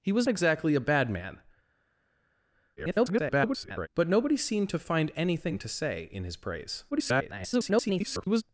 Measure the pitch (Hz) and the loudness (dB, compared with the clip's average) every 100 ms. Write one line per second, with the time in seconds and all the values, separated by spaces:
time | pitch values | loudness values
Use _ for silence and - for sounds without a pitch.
0 | 190 214 247 190 170 156 165 143 123 147 | 2 2 2 4 2 4 4 2 4 2
1 | 120 92 92 - - _ _ _ _ _ | 2 -2 -6 -12 -20 _ _ _ _ _
2 | _ _ _ _ _ _ _ - 120 - | _ _ _ _ _ _ _ -8 -2 0
3 | 233 196 147 143 139 269 - - 82 - | 2 2 2 2 2 -2 -6 -6 -4 0
4 | 170 196 285 285 - 214 196 160 - 165 | 2 2 2 0 0 0 0 -2 0 0
5 | 156 - 175 165 - 98 110 - 151 87 | 0 0 0 0 -2 -6 -6 -4 -4 -4
6 | 80 98 90 85 101 82 - - - 285 | -6 -8 -8 -6 -6 -6 -8 -12 -4 -4
7 | - 262 - 202 185 240 - 214 - 185 | 0 0 -2 -10 -2 -2 2 0 2 -2
8 | - - 185 226 - | -2 -4 0 0 0